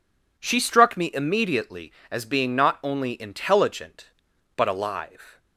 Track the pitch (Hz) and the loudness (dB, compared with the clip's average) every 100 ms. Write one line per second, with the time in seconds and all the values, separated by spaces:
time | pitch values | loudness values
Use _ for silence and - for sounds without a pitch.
0 | _ _ _ _ - 240 - 233 233 - | _ _ _ _ -2 -2 2 6 6 4
1 | 170 139 143 214 214 127 - 90 80 _ | -4 -2 -2 0 0 -2 -2 -12 -16 _
2 | - 117 110 139 127 123 147 - 143 139 | -8 -8 -2 -2 0 2 2 0 -6 -4
3 | 131 117 107 95 - 202 135 - 82 - | -4 -6 -12 -10 2 4 4 -2 -14 -18
4 | - _ _ _ _ - 110 95 104 95 | -20 _ _ _ _ -2 -2 0 -4 -6
5 | 78 - - _ _ | -10 -16 -20 _ _